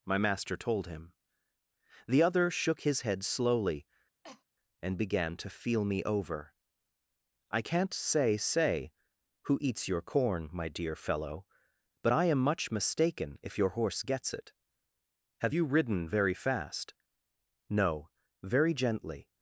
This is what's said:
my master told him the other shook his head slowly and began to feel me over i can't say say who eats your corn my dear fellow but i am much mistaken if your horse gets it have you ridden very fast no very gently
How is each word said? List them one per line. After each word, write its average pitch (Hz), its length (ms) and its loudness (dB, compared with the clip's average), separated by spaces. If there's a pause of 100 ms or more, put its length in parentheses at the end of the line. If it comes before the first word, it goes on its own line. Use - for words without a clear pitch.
my 95 120 2
master 98 400 0
told 104 300 -2
him 82 260 -12 (920)
the 135 160 6
other 175 260 4
shook - 320 0
his 143 200 2
head 98 220 0
slowly 107 640 2 (960)
and 92 160 -4
began 92 400 0
to 101 120 -10
feel 113 340 -2
me 98 200 0
over 85 520 -4 (960)
i 113 100 0
can't 180 320 0
say 120 440 2
say 101 540 0 (520)
who 139 180 2
eats 127 260 -2
your 87 160 0
corn 98 500 0
my 85 160 -4
dear 78 280 -4
fellow 78 500 -4 (560)
but 117 120 4
i 156 140 2
am 151 120 4
much 135 340 0
mistaken 104 680 0
if - 160 -8
your 95 120 4
horse 107 340 -2
gets - 300 -4
it - 200 -12 (840)
have 113 160 0
you 165 120 2
ridden 120 440 0
very 98 260 2
fast - 600 -4 (760)
no 87 400 0 (340)
very 143 320 2
gently 110 540 -2 (140)